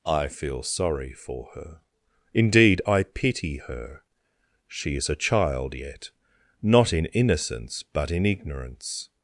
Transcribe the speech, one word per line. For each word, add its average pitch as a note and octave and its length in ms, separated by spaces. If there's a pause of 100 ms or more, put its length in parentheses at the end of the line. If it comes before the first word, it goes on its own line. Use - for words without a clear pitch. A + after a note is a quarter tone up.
"I D2+ 220
feel C2+ 360
sorry C#2+ 500
for - 400
her. - 260 (540)
Indeed, A2 540
I G2 160
pity F2+ 540
her! C2 460 (680)
She - 280
is - 140
a D2 60
child C#2 580
yet; C2+ 360 (520)
not A2 320
in D#2+ 120
innocence, D#2+ 880
but D2 200
in F2+ 140
ignorance. C#2 840 (140)